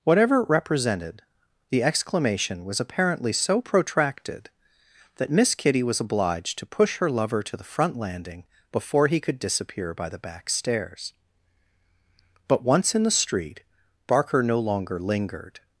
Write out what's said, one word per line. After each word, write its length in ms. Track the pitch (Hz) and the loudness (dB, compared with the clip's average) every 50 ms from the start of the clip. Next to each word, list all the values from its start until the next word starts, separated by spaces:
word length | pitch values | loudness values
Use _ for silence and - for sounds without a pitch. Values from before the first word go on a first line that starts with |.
| _ | _
Whatever 380 | - 165 202 226 240 277 254 | 6 6 6 6 6 4 2
it 80 | 226 - | 4 4
represented, 720 | 156 160 - - 160 139 123 120 104 87 82 82 - - _ _ _ _ _ _ _ _ _ _ | 2 2 2 0 -2 0 2 0 0 0 -4 -10 -12 -12 _ _ _ _ _ _ _ _ _ _
the 140 | 131 127 117 | 0 2 2
exclamation 800 | 147 156 - - - - 175 147 117 101 95 - - 95 87 87 | 2 0 0 -2 0 0 2 2 2 2 0 -2 -4 -4 -6 -6
was 140 | 95 101 - | -6 -4 -4
apparently 520 | 123 - - - 185 180 170 - 123 113 | -4 -4 -2 0 0 0 0 0 -2 -2
so 300 | 104 - - - 190 240 | 0 0 0 2 0 0
protracted 880 | - - - 190 160 - - 160 151 139 135 - _ - - - - - _ _ _ _ _ _ _ _ _ _ - _ _ | 0 2 2 2 2 2 0 0 0 0 -2 -8 _ -12 -12 -12 -14 -20 _ _ _ _ _ _ _ _ _ _ -20 _ _
that 120 | - 131 - | -6 -2 2
Miss 240 | 147 190 254 - - | 4 4 4 2 0
Kitty 300 | - - 147 131 131 123 | 2 2 2 2 2 0
was 160 | 120 110 - | 0 0 -2
obliged 580 | 117 104 113 104 95 87 87 85 87 - - | -2 0 0 0 2 0 0 -2 -6 -8 -8
to 80 | - - | -8 -12
push 320 | _ - - 214 202 - | _ 2 2 2 2 2
her 140 | - 185 160 | -2 -2 0
lover 320 | 127 113 110 110 113 107 104 | 0 0 0 0 -2 -4 -4
to 120 | - - | -4 -10
the 140 | - - - | -10 -12 -8
front 260 | - - 156 175 - | -2 0 0 0 0
landing 500 | 120 110 95 90 90 85 87 85 87 - _ _ _ _ _ | -4 -6 -6 -6 -8 -10 -10 -12 -14 -18 _ _ _ _ _
before 360 | - 113 - - - 143 147 | -4 -4 -4 2 2 4 4
he 120 | 147 170 160 | 4 2 0
could 180 | - - 143 | 0 -2 -4
disappear 560 | 131 - 98 - - 98 - - - 92 85 82 | -4 -4 -4 -2 -4 -4 -6 -6 -6 -6 -6 -4
by 160 | - 87 80 | -6 -6 -8
the 100 | 87 92 | -8 -10
back 300 | - 90 82 87 _ - | -12 -14 -14 -12 _ -6
stairs. 640 | - - - 127 120 110 92 - - - - - _ _ _ _ _ _ _ _ _ _ _ _ _ _ _ _ _ _ _ _ _ _ _ _ _ _ _ | -6 -4 -2 -2 -2 -2 -2 -6 -12 -14 -16 -16 _ _ _ _ _ _ _ _ _ _ _ _ _ _ _ _ _ _ _ _ _ _ _ _ _ _ _
But 160 | - 135 - 127 | 0 0 2 4
once 320 | 123 139 175 196 - - | 4 4 4 4 2 0
in 80 | 220 220 | 2 2
the 80 | 226 | 2
street, 500 | 214 - - - - 95 82 73 - - _ _ _ _ _ _ _ _ _ | 2 0 0 0 -2 -4 -4 -6 -12 -16 _ _ _ _ _ _ _ _ _
Barker 340 | - 123 135 143 - - 131 | 2 2 2 2 2 2 2
no 180 | 123 117 117 120 | 2 2 2 2
longer 400 | 113 107 101 98 92 92 92 87 | 2 0 -2 -2 -2 -4 -6 -4
lingered. 600 | 90 98 104 104 101 90 - 78 - 90 _ - _ _ _ _ | -2 0 0 0 0 -4 -6 -10 -14 -16 _ -20 _ _ _ _